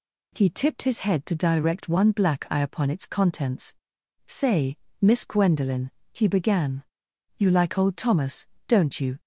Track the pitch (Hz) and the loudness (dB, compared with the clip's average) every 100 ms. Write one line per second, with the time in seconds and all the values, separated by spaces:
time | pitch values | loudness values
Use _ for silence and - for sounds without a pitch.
0 | _ _ _ - 196 - 302 - 262 233 | _ _ _ 0 0 2 -2 -2 -2 -2
1 | 202 156 - 160 170 160 160 175 - 170 | 0 -2 -2 -2 0 0 0 -4 -2 2
2 | 214 208 185 139 - 147 143 - 139 160 | 2 2 0 -2 -4 -2 -2 -2 -4 -2
3 | - - 185 - 135 127 - _ _ _ | -6 0 0 0 -6 -4 -8 _ _ _
4 | _ _ - - 269 185 135 143 - _ | _ _ -8 -2 0 0 -2 -6 -20 _
5 | 196 240 - 208 190 151 131 127 127 _ | 2 2 0 0 2 2 0 -2 -6 _
6 | _ - 208 196 196 196 143 135 _ _ | _ -2 0 0 0 0 -2 -6 _ _
7 | _ _ _ _ 196 180 175 - 190 185 | _ _ _ _ 2 2 2 0 -2 0
8 | 240 180 135 - - - - 220 151 - | 0 0 0 -6 -12 -20 0 2 2 0
9 | 131 131 | -4 -4